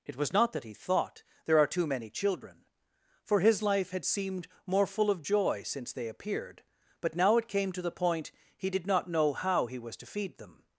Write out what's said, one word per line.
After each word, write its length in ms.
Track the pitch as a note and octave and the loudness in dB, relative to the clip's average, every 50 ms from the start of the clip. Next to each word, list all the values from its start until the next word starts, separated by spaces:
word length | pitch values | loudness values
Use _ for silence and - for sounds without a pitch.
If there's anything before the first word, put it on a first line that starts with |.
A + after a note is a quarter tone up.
| _ | _
It 100 | - B2+ | -10 -4
was 180 | B2 D3 C3+ - | -2 -2 2 4
not 200 | G3 A#3 A#3 - | 2 2 2 0
that 100 | D3 - | -6 -8
he 100 | A2+ G#2 | -8 -14
thought 500 | - - - F#3 F3 A#2 G2+ _ - _ _ _ _ _ | -12 -4 0 0 0 0 -2 _ -20 _ _ _ _ _
there 140 | - D#3+ D#3 | 4 6 6
are 80 | D3+ | 6
too 180 | C#3 - F3+ E3+ | 4 2 -2 -2
many 240 | D3+ C#3 B2 A2+ G#2+ | 0 -2 -4 -4 -8
children, 560 | - - G3 G3+ F#3+ C#3 A2+ F#2+ F2 - _ _ _ _ _ _ _ _ _ _ _ _ _ | -8 -2 -2 -2 -2 -2 -8 -18 -18 -20 _ _ _ _ _ _ _ _ _ _ _ _ _
for 160 | - G#3 F#3+ | 0 2 6
his 220 | E3+ A3 A3 - | 6 6 4 4
life 300 | G#3+ G#3 G3+ G3+ F#3 - | 2 0 2 0 0 -2
had 140 | - F#3 - | -4 -4 -2
seemed 420 | - - G3+ G3 F#3+ F#3+ F#3 E3+ _ _ _ _ | -2 -2 -2 -2 -4 -4 -6 -8 _ _ _ _
more 220 | - F3+ G3 G3+ | 0 2 2 2
full 220 | F3+ - - G#3+ G#3 | 2 2 0 2 2
of 140 | G3 F3 | 2 0
joy 400 | C#3+ - G3 G#3 F#3+ D#3 A2+ G2+ F#2+ | 0 0 2 2 2 2 0 -2 -6
since 280 | - - C3+ B2 - | -8 -8 -8 -8 -8
they 160 | - C3 A#2+ | -8 -6 -6
appeared, 560 | A2 A2 _ - G#3 G3+ C3 G2 F#2 F#2 - _ _ _ _ _ _ _ _ | -6 -8 _ -6 -6 -4 -4 -6 -8 -16 -20 _ _ _ _ _ _ _ _
but 140 | - B2 - | -6 -4 0
now 220 | E3+ F3+ G3+ A3+ | 2 4 4 4
it 100 | A#3 A3+ | 4 2
came 240 | - - G3 G3 F#3+ | 0 -2 -2 -2 -2
to 100 | F3 F#3 | -4 -4
the 100 | F3 E3+ | -4 -4
point 400 | E3+ - F3+ F3 E3+ E3 D3+ - _ _ _ _ _ | -4 0 0 0 0 -2 -4 -10 _ _ _ _ _
he 120 | _ - F#3+ | _ -4 -2
did 160 | F3 F#3+ E3 | -2 -2 0
not 240 | F#3+ G3 F3 - F3 | 0 0 0 0 0
know 240 | E3+ D#3+ D3+ D3+ C3+ | 0 2 2 2 0
how 320 | - - F#3 F#3 E3 C3 | 0 -2 0 2 2 0
he 120 | A2+ B2+ | 0 -4
was 180 | B2 A2+ A#2 - | -8 -8 -10 -12
to 80 | - B2 | -12 -16
feed 320 | - - G#3 G3+ E3+ - | -8 -4 -4 -4 -4 -8
them. 260 | - G#2+ F#2 D#2 - _ _ _ | -12 -18 -18 -18 -20 _ _ _